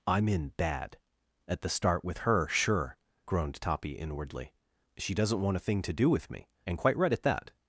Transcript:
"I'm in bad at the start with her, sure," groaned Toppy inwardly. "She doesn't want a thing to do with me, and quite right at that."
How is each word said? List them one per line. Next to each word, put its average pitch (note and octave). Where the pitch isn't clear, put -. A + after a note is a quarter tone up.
"I'm G#2
in E2+
bad D2+
at F2
the -
start F2
with F2
her, F#2+
sure," E2+
groaned D#2+
Toppy D#2
inwardly. C#2+
"She -
doesn't G#2
want G2
a -
thing G2+
to -
do B2
with B2
me, -
and F2
quite C3
right E3+
at G#2+
that." -